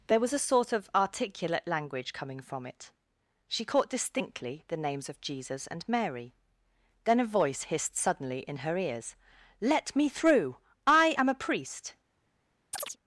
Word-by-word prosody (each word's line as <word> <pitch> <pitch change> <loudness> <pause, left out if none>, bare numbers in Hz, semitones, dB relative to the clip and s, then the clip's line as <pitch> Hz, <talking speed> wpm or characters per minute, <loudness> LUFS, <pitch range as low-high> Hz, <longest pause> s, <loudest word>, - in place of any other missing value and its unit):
There 225 0 +6
was 245 +3 0
a 285 - +1
sort 245 -3 +3
of 215 -4 -1
articulate 195 -4 0
language 145 -6 -4
coming 135 -2 -9
from 130 0 -10
it; 125 - -15 0.6
she 230 - -3
caught 275 -2 +3
distinctly 155 - -4
the 165 -2 -5
names 140 -1 -4
of 145 -1 -13
Jesus 135 -1 -7
and 170 - -10
Mary; 175 - -2 0.7
then 230 +2 +5
a 230 -4 -1
voice 140 -9 +2
hissed 160 -3 -2
suddenly 135 -8 -1
in 145 +2 -9
her 165 +3 -1
ears: 120 -11 -5 0.5
"Let 285 +5 +1
me 290 +1 +4
through. 270 - +4 0.3
I 320 +1 +9
am 265 0 +4
a 270 - +3
priest." - - -5
175 Hz, 155 wpm, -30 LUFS, -, 0.7 s, I